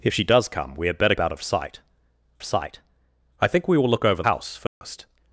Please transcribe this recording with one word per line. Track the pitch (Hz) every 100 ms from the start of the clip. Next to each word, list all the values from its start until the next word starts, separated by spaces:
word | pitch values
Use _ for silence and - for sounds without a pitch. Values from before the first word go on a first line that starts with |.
If | 117
she | -
does | 95 120 113
come, | - 69 67
we | 87
had | 85
better | 104 101
out | 82
of | 76
sight | - 87 69 - _ _ _ _ _ _
sight. | - 101 73 - _ _ _ _ _ _
I | 107
think | 180 180
we | 165
will | 127
look | 117 110
over | 87 95
house | 95 - -
first. | - _ - - - _ _